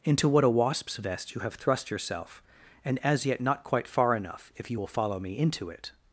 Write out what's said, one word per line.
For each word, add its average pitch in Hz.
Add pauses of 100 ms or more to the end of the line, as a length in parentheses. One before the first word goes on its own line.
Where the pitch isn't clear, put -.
"Into 151
what 143
a 127
wasp's 117
vest 95
you 107
have 107
thrust -
yourself!" 95 (420)
"And 135
as 147
yet 131
not 131
quite 123
far 120
enough, 95
if -
you 113
will 98
follow 104
me 95
into 147
it." - (220)